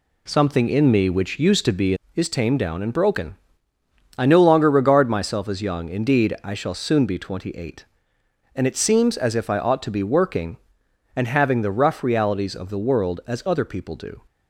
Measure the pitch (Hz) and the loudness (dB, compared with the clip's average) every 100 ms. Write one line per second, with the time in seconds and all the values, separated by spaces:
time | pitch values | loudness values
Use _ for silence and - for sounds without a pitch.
0 | _ _ - 151 147 143 120 135 147 107 | _ _ -4 0 2 2 0 2 4 4
1 | 92 90 95 - 165 202 - 92 98 95 | 4 0 -2 0 0 2 0 0 0 -2
2 | _ - 170 - 113 135 90 82 107 139 | _ -6 -4 -2 -2 0 -2 -4 -6 0
3 | 202 - 80 101 _ _ _ _ _ _ | 0 -2 -8 -14 _ _ _ _ _ _
4 | _ - 127 170 170 160 156 139 131 139 | _ -2 4 6 6 6 4 4 6 4
5 | 131 104 95 107 101 95 101 85 82 95 | 4 -2 -2 -4 -4 -4 -4 -4 -6 -4
6 | 110 131 107 - 101 101 107 87 - 151 | 2 2 2 -2 -10 -8 -8 -8 -2 0
7 | 117 87 - 95 95 - 80 - _ _ | 0 -2 -6 -8 -8 -10 -14 -14 _ _
8 | _ _ _ _ _ - 131 - - 220 | _ _ _ _ _ -4 -2 -2 2 4
9 | 233 226 120 113 107 104 - 131 - 101 | 2 0 -2 -2 -2 -2 0 -2 -2 -4
10 | 98 151 185 95 82 104 _ _ _ _ | 0 0 0 -4 -6 -12 _ _ _ _
11 | _ - 120 147 139 123 104 98 147 - | _ -6 -2 0 2 0 0 0 0 0
12 | 127 117 104 101 98 - 95 101 113 127 | -2 0 0 -2 -4 -8 -8 -6 -2 0
13 | 90 87 - 120 190 170 117 95 82 78 | 0 -4 -8 -6 -2 -4 -4 -8 -10 -12
14 | - - _ _ | -12 -16 _ _